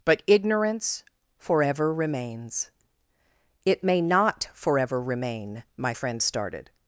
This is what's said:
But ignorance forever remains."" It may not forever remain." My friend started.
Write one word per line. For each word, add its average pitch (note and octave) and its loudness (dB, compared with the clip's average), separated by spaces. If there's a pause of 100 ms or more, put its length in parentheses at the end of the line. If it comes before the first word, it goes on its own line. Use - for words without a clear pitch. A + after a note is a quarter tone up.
But D#3+ 4
ignorance G#3+ 2 (340)
forever D3+ 2
remains."" B2 -4 (920)
It - 2
may F3+ 2
not F3+ 0
forever C3 0
remain." A#2 -6 (140)
My B2+ -4
friend A#2 -4
started. G2 -4 (160)